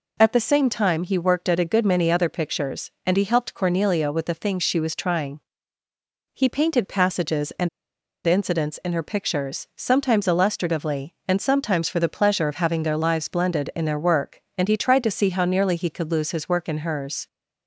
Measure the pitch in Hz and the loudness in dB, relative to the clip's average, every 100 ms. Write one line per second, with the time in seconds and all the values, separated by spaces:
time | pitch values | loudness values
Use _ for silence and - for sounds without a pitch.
0 | _ _ 220 240 - 294 269 - 202 160 | _ _ 2 4 2 2 2 0 0 0
1 | 175 190 175 180 - 175 170 220 208 180 | -2 0 2 0 0 0 2 2 2 2
2 | 165 170 170 - 151 - 139 156 - _ | 2 2 0 -2 -6 -4 -4 -6 -12 _
3 | - 185 196 240 - - 185 180 202 170 | 0 0 2 0 -2 -2 0 2 2 0
4 | 147 156 156 165 208 185 - 165 156 - | 0 -2 -4 -4 -2 -2 -2 -2 -2 -4
5 | 185 170 143 143 _ _ _ _ _ _ | -2 -2 -4 -10 _ _ _ _ _ _
6 | _ _ _ - 262 - 320 277 190 202 | _ _ _ -2 0 2 2 2 -2 0
7 | 185 - 160 151 147 - 175 _ _ _ | 0 0 -2 -2 -2 -2 -4 _ _ _
8 | _ _ 165 185 196 170 151 - 175 170 | _ _ 2 2 2 0 -2 -4 -4 -4
9 | 160 202 - 151 139 - - - - 269 | -2 -4 -2 -4 -4 -8 -14 -14 0 2
10 | 269 214 196 170 202 - 170 160 156 143 | 4 2 2 2 0 0 -2 -2 -2 -4
11 | 135 _ - 190 - 277 269 175 170 170 | -8 _ -2 0 2 0 2 0 0 0
12 | 165 - 208 202 151 143 170 165 156 156 | -2 2 2 2 -2 0 -2 0 0 0
13 | 160 165 - 175 180 160 139 - 156 151 | 0 -2 -2 -2 0 0 -4 -2 -2 0
14 | 170 156 135 - _ - 185 214 - 262 | 2 2 0 -12 _ -4 0 0 2 2
15 | 247 - 196 185 180 185 196 175 170 - | 2 0 0 2 0 2 0 0 -2 -4
16 | 160 160 151 165 - 175 175 151 165 151 | -2 -2 -2 -6 -2 -2 -2 -4 -4 -4
17 | 139 - - _ _ _ | -6 -8 -12 _ _ _